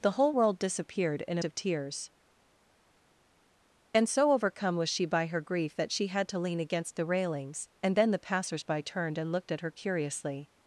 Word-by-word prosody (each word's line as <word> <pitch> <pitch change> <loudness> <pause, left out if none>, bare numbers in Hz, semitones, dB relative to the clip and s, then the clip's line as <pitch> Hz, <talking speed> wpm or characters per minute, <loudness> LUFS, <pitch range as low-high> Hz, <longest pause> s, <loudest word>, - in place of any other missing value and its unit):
The 205 - +4
whole 275 +9 +4
world 220 -8 +4
disappeared 180 -4 -1
in 175 0 -2
a - - 0
of 165 -2 -4
tears. 150 -7 -3 1.8
And 220 +1 +6
so 285 +5 +5
overcome 200 -7 +2
was 165 -1 +1
she 180 - +2
by 165 0 +1
her 170 0 -2
grief 160 -1 -2
that 160 - -2
she 205 - +1
had 195 0 0
to 185 - -3
lean 175 -1 -2
against 165 +1 -3
the 170 - -1
railings, 160 -5 -2
and 190 0 +3
then 215 +1 +6
the 190 - +1
passers 185 -5 -2
by 155 -2 -2
turned 165 0 -4
and 160 0 -3
looked 180 0 -3
at 160 - -2
her 165 -1 -4
curiously. 145 -5 -4
175 Hz, 195 wpm, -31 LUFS, 160-195 Hz, 1.8 s, And